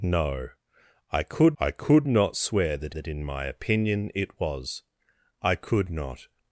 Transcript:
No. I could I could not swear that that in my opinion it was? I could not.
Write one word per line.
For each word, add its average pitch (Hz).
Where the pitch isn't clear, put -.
No. 76
I 76
could 156
I -
could 143
not 107
swear 85
that 76
that 80
in 73
my 69
opinion 104
it 98
was? 71
I 92
could 98
not. 71